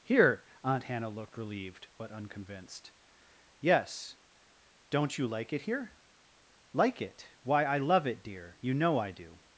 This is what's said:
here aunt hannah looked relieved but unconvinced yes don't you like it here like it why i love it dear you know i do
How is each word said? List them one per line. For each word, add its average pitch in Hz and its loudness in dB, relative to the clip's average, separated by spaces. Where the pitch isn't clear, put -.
here 170 6
aunt 131 0
hannah 113 -6
looked 107 -10
relieved 101 -10
but 110 -12
unconvinced 101 -14
yes 147 2
don't 143 0
you 135 0
like 113 -4
it 147 -4
here 240 -6
like 220 2
it - -10
why 147 4
i 139 0
love 151 4
it 104 -2
dear 90 -12
you 127 0
know 151 4
i 104 -2
do 85 -16